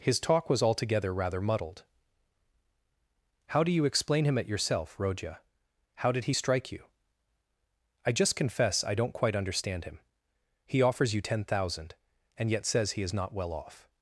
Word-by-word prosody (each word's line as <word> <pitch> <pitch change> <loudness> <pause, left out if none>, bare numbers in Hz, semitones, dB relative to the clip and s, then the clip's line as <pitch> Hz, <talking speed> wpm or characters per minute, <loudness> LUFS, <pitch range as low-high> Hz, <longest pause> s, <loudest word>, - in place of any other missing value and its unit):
His 130 -3 +3
talk 165 0 +2
was 130 -4 +3
altogether 110 -4 +1
rather 95 0 -2
muddled." 105 -4 -3 1.7
"How 150 +1 +4
do 175 - +1
you 165 -4 +3
explain 150 +2 +3
him 140 -4 +3
at - - -4
yourself, 105 -2 -1
Rodya? 95 -1 -4 0.5
How 125 - +1
did 125 -1 -2
he 140 - 0
strike 130 -1 +1
you?" - - -12 1.2
"I 120 - +3
just 195 +10 +3
confess 135 - +2
I 100 - -3
don't 120 +1 0
quite 105 - 0
understand 95 -2 -2
him. - - -14 0.7
He 135 -1 +2
offers 125 -2 +3
you 105 - 0
ten 105 +1 -2
thousand, 90 -6 -3 0.4
and 115 - -2
yet 110 -2 0
says 105 -3 +2
he 105 - -5
is 90 - -3
not 95 -1 -4
well 90 -4 -5
off. 80 - -11
110 Hz, 170 wpm, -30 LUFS, 95-130 Hz, 1.7 s, How